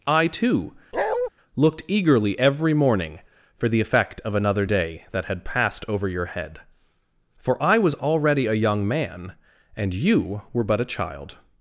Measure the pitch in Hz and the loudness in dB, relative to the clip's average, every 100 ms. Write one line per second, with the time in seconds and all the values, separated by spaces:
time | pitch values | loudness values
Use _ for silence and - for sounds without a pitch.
0 | - 156 165 - 240 143 80 - _ - | 2 2 2 0 0 0 -2 -14 _ -4
1 | 415 494 494 _ _ - 156 160 - 208 | -2 -2 -4 _ _ 2 2 2 -4 0
2 | 170 127 104 - 135 143 160 151 139 104 | 4 4 4 2 2 2 0 4 4 2
3 | 80 80 - _ _ _ 120 113 107 123 | -2 -10 -20 _ _ _ 0 0 2 2
4 | 101 - 113 101 104 98 98 101 82 82 | 0 -6 -4 0 0 0 0 0 0 -8
5 | - 98 - 92 - 123 110 - - 104 | -8 -8 -4 -8 -4 -2 -2 -4 -6 -4
6 | 98 90 87 90 80 80 - _ _ _ | -2 -4 -6 -6 -10 -14 -20 _ _ _
7 | _ _ _ _ - 123 156 226 185 - | _ _ _ _ -2 0 2 4 2 0
8 | 139 160 147 143 113 110 107 104 101 147 | -2 2 2 2 2 2 2 2 0 -2
9 | 104 87 90 - _ _ _ - 101 92 | -4 -8 -14 -16 _ _ _ -6 -4 0
10 | 165 202 90 104 - 120 104 107 123 - | 2 2 0 -8 -6 -4 0 0 -2 -6
11 | 85 73 71 - _ _ | -6 -8 -16 -18 _ _